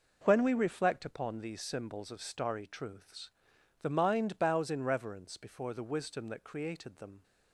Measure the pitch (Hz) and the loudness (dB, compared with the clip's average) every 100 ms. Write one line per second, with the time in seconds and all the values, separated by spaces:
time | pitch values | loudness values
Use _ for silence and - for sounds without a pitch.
0 | _ _ - 214 254 240 196 - 185 - | _ _ 6 8 6 4 2 4 2 4
1 | - - 120 110 113 107 - 131 113 104 | -8 -4 -4 -4 -8 -8 -4 -4 -4 -8
2 | 104 113 - - 120 110 101 - 120 98 | -8 -10 -10 -4 -2 -2 -6 -8 -10 -10
3 | - - - _ _ _ _ _ 156 151 | -16 -16 -16 _ _ _ _ _ -2 2
4 | 180 220 220 175 160 165 147 147 131 131 | 4 4 0 2 4 4 2 0 2 2
5 | 117 98 90 - 113 - 127 117 113 151 | 0 -10 -12 -14 -14 -6 -6 -4 -2 -2
6 | 143 - 113 110 - 151 156 170 120 95 | -2 -8 -6 -8 -8 -6 -4 -6 -12 -14
7 | 101 98 _ _ _ | -16 -16 _ _ _